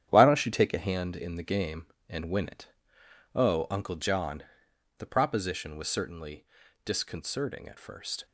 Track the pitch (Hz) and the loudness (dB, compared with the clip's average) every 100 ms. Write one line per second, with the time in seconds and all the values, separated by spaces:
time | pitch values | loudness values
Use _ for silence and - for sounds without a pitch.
0 | _ 101 135 147 120 - 107 87 98 92 | _ 10 10 8 0 2 2 2 -2 -2
1 | 90 87 87 85 85 101 85 80 - _ | -4 -6 -6 -8 -2 -2 -2 -6 -12 _
2 | _ 82 80 98 87 - - _ _ _ | _ -8 -2 -2 -2 -8 -20 _ _ _
3 | - - _ - 120 82 80 98 98 82 | -20 -20 _ 2 2 2 0 -4 -4 -4
4 | 101 95 80 76 - _ _ _ _ _ | 0 0 -2 -6 -12 _ _ _ _ _
5 | - - 143 113 90 87 78 76 78 - | -4 0 0 0 -2 -6 -8 -10 -6 -4
6 | 95 82 78 73 _ - - _ - - | -6 -8 -12 -14 _ -20 -20 _ -6 -6
7 | - 85 - - 139 - - - - - | -4 -10 -8 -6 -6 -8 -14 -16 -16 -14
8 | - - - | -10 -10 -10